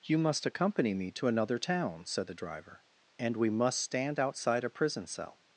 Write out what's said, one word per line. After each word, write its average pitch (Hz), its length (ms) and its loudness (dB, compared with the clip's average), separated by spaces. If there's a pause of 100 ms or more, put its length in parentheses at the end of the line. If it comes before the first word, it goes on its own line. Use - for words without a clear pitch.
You 156 140 4
must 160 300 2
accompany 147 480 2
me 95 160 -2
to - 160 -2
another 113 320 2
town," 123 480 -2
said 95 200 -2
the 90 80 -10
driver, 80 500 -10 (340)
"and 117 180 0
we 113 140 4
must 120 320 2
stand 143 380 -2
outside 127 440 0
a 120 60 -4
prison 139 380 -2
cell. - 320 -10 (160)